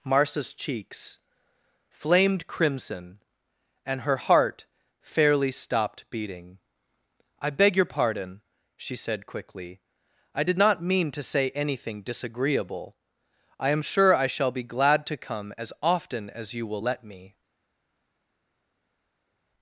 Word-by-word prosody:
Marcia's 140 +1 +2
cheeks 120 -8 -6 0.7
flamed 185 +2 +3
crimson 110 - -2 0.7
and 135 0 -3
her 140 -2 +1
heart 130 - +3 0.4
fairly 145 -3 +3
stopped 115 -4 -2
beating. 95 -5 -9 0.8
"I 150 - -1
beg 200 +6 +5
your 190 -1 +5
pardon," 110 - -3 0.3
she - - -6
said - - -3
quickly, 90 +1 -11 0.5
"I 150 - 0
did 180 +3 0
not 200 -3 +5
mean 180 -4 +1
to 145 - -5
say 135 -1 +2
anything 135 -7 -4
disagreeable. 120 0 -2 0.6
I 135 - +1
am 150 +1 +2
sure 190 +4 +6
I 135 - +3
shall 130 0 0
be 125 - -5
glad 140 +5 +3
to 150 - -3
come 105 -5 -8
as 115 -1 -4
often 150 - -1
as 110 0 -2
you 120 -1 -5
will 105 0 -6
let 125 +1 -2
me." 95 -1 -18
135 Hz, 125 wpm, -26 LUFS, 110-150 Hz, 0.8 s, sure